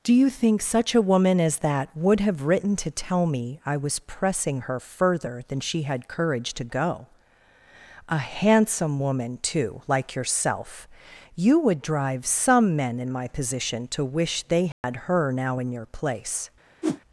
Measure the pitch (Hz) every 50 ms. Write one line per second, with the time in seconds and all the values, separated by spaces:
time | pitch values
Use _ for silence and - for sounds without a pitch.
0 | _ - 240 247 269 269 - - 240 226 214 202 - - - 226 233 - - 233
1 | 202 185 190 185 185 185 185 180 165 160 151 - - 151 143 139 135 - _ 151
2 | 165 190 214 202 202 214 185 143 135 151 180 196 - 202 202 - - 160 - -
3 | - - 185 180 175 165 147 123 117 120 135 - _ 139 147 143 139 147 - -
4 | _ - - - 196 190 185 - - 156 139 131 120 - 131 123 - - - -
5 | 185 185 180 170 - 123 123 120 123 - 139 135 - - - 165 147 143 139 123
6 | 131 - - - 165 165 139 120 120 - - - 127 120 - 127 151 175 127 -
7 | 131 _ _ _ _ _ _ _ _ _ _ _ _ _ - - - - - -
8 | - - 160 151 127 - - - 185 208 220 220 220 - - - 175 151 143 139
9 | 135 139 131 131 120 117 127 - - - - 165 123 104 - 127 - - 139 135
10 | 131 - - 131 123 - - - - 147 104 92 - - - - - - - -
11 | - - - - - - - - 175 226 294 339 311 233 175 143 - - 156 147
12 | 139 135 131 127 127 - - - - 262 254 247 226 196 160 147 135 123 117 123
13 | 123 127 127 127 127 123 - - 135 117 131 123 - - - 113 123 - - -
14 | 143 127 135 165 170 - - - - - 170 170 185 170 - _ - 127 123 127
15 | - - 180 180 151 135 127 131 131 131 127 127 127 123 123 120 110 _ - -
16 | - 147 123 104 - - - - - - _ _ _ _ _ _ - 320 - -
17 | _ _